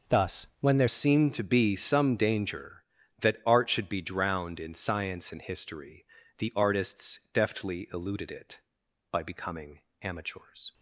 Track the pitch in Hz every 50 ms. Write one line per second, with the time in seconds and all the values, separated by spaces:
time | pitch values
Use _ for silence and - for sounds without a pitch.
0 | _ _ 131 107 95 90 - - - - _ _ - 139 139 135 127 117 - -
1 | - 143 143 147 151 147 - - 107 90 123 123 117 104 98 95 - - 147 143
2 | 143 135 120 101 110 107 113 104 104 - - 71 69 - - - _ _ _ _
3 | _ _ _ _ - 110 107 - _ 117 117 120 120 - - - 101 - 101 95
4 | 85 - 92 95 95 98 95 92 87 85 85 82 80 80 80 - - - 107 104
5 | 101 95 92 87 87 - - 78 - - 92 - - - 85 76 71 73 82 -
6 | _ _ _ - _ _ _ - 110 110 - 101 104 101 101 98 92 - - -
7 | - - - - _ _ _ 113 107 - - - - 95 90 87 - _ - 87
8 | 87 98 101 98 85 - 76 69 - _ - - _ _ _ _ _ _ _ _
9 | _ _ - 85 80 - 90 - - 90 82 82 76 73 76 - _ _ _ _
10 | - 98 87 82 76 - - - - _ _ - - - _ _